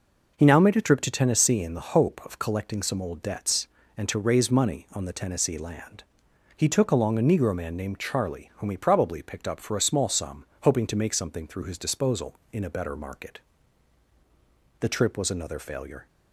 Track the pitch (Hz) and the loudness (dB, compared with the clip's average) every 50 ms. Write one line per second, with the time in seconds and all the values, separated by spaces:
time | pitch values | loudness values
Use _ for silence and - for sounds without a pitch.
0 | _ _ _ _ _ _ _ _ 147 143 139 156 185 202 202 226 - - 147 127 | _ _ _ _ _ _ _ _ 8 8 10 8 8 6 4 2 4 4 2 4
1 | - 131 - - 135 127 120 - - - 127 104 85 82 82 85 - - - 175 | 2 -6 0 0 2 2 4 2 2 2 2 0 -2 -4 -8 -10 -10 2 4 4
2 | 131 85 - - - - - _ - 120 107 107 - - 110 104 95 - 107 95 | 4 4 -2 -10 -16 -16 -12 _ -4 -2 -2 -2 -4 -4 -6 -6 -4 -4 -4 -4
3 | 92 87 85 80 - 101 92 - _ - - - - _ _ _ _ _ _ - | -6 -6 -8 -8 -6 -8 -8 -4 _ -2 -2 -2 -4 _ _ _ _ _ _ -6
4 | 104 - - 107 98 117 120 127 117 110 123 131 135 104 76 - - _ - 104 | -6 -4 -4 -2 2 4 4 4 4 4 2 2 2 2 -2 -6 -12 _ -10 -8
5 | 92 90 87 - 104 92 90 87 - - 82 78 78 85 85 - - - - - | -8 -8 -6 -6 -6 -6 -4 -4 -4 -4 -4 -8 -8 -10 -10 -12 -14 -18 -20 -20
6 | - _ _ _ _ _ _ _ _ _ _ - 156 151 - - 214 - 156 123 | -20 _ _ _ _ _ _ _ _ _ _ 0 0 2 4 4 4 4 4 4
7 | 110 107 113 110 117 143 185 170 127 107 92 87 85 82 85 90 92 98 98 - | 4 2 2 2 4 4 4 4 4 2 2 0 -4 -6 -6 -6 -6 -6 -6 -8
8 | - - - 135 110 82 73 - - _ _ - - 101 95 92 - 175 196 185 | -8 -4 -2 -2 -2 -2 -6 -10 -14 _ _ -8 -6 -6 -6 -2 2 4 4 4
9 | 127 82 85 73 - - - - - 95 80 - - - 107 98 - - - 147 | 4 0 -2 -10 -10 -12 -14 -8 -6 -6 -6 -6 -6 -6 -4 -2 0 0 2 0
10 | 127 - - - 82 69 71 73 - _ _ _ - 156 139 127 113 - 113 104 | 0 0 -2 -4 -4 -6 -12 -16 -18 _ _ _ 2 4 4 4 -2 -2 -2 -2
11 | - - - - 92 80 - 85 80 76 - 95 85 90 87 - - 87 - _ | -2 -2 -2 -4 -6 -6 -8 -10 -12 -10 -10 -8 -8 -8 -8 -8 -6 -6 -4 _
12 | 135 131 123 - - 65 - _ _ _ - 110 98 85 - 90 87 76 71 73 | 0 -2 -2 -2 -6 -10 -12 _ _ _ -8 -8 -6 -6 -6 -6 -6 -6 -8 -8
13 | 76 69 - _ - - _ - _ _ _ _ _ _ _ _ _ _ _ _ | -10 -12 -12 _ -16 -18 _ -20 _ _ _ _ _ _ _ _ _ _ _ _
14 | _ _ _ _ _ _ _ _ _ _ _ _ _ _ _ _ - 113 - - | _ _ _ _ _ _ _ _ _ _ _ _ _ _ _ _ -4 -2 2 2
15 | 123 104 - - 95 - 98 90 80 76 78 73 - - 73 65 67 69 69 - | 0 0 2 -2 -4 -4 -4 -4 -6 -8 -10 -10 -10 -10 -10 -10 -10 -12 -14 -18
16 | - _ _ _ _ _ | -20 _ _ _ _ _